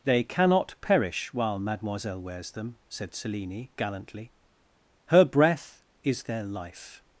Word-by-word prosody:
"They 125 -3 +4
cannot 185 +6 +3
perish 145 - +1
while 110 -5 -1
mademoiselle 100 -1 -5
wears 90 -1 -9
them," 115 +2 -10
said - - -8
Cellini 105 +4 -7
gallantly. 105 +3 -7 0.7
"Her 180 +4 +9
breath 155 +1 +3 0.2
is 135 -4 -1
their 115 -2 -5
life." 90 -3 -11
110 Hz, 125 wpm, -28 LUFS, 100-135 Hz, 0.7 s, Her